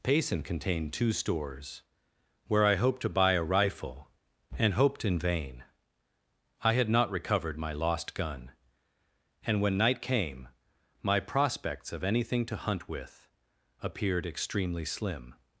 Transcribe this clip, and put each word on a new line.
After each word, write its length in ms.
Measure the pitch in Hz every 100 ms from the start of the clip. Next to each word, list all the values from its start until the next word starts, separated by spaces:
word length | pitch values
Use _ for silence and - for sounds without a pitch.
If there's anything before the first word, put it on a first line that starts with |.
Payson 380 | - 151 - 85
contained 500 | 69 85 98 82 78
two 200 | - 117
stores, 720 | 107 - 82 71 67 69 - _ _ _ _ _ _ -
where 180 | 107
I 100 | 104
hoped 260 | 92 123 127
to 60 | 107
buy 240 | 90 95
a 100 | 92
rifle, 640 | 82 95 101 - 65 65 - _ _ _ _ -
and 160 | 110
hoped 320 | 92 135 -
in 140 | 104 87
vain. 440 | 90 85 69 62 - _ _ _ _ _ _ _ _ _
I 120 | 117
had 160 | 117 110
not 220 | 117 107
recovered 460 | 92 - 101 80 76
my 160 | 80
lost 400 | 73 82 82 -
gun, 380 | - 82 69 62 _ _ _ _ _ _ _ _ _
and 180 | - 104
when 160 | 101 95
night 240 | 113 131
came 460 | - 123 82 65 64 _ _ _ _ _
my 160 | 101 101
prospects 720 | 95 139 139 - 82 73 -
of 120 | 82
anything 420 | 92 113 113 123 113
to 80 |
hunt 320 | 101 - 95 -
with 400 | 76 65 - _ _ _ _ _ _
appeared 440 | 95 - 101 90
extremely 600 | 87 80 - 104 90 85
slim. 500 | 78 - 104 76 62 - _ _